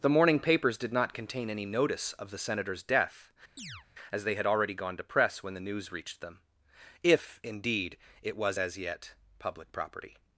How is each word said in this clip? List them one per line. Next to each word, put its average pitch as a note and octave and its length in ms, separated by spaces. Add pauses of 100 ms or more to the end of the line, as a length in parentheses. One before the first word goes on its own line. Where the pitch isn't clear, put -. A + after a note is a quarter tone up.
The C#3 80
morning D#3 300
papers D3+ 380
did A#2 140
not B2 220
contain A#2+ 340
any G#2 200
notice A2 460
of G2 180
the G2+ 80
senator's G2 420
death, - 500 (800)
as G#2 140
they G#2 100
had G2+ 100
already G#2 280
gone F#2 240
to F2 60
press - 380
when F#2+ 120
the F#2 80
news G2+ 320
reached - 260
them, E2+ 220 (640)
if - 380
indeed G#2+ 560 (240)
it - 140
was G2 240
as F2+ 180
yet F2 380 (240)
public E2 360
property. - 460 (180)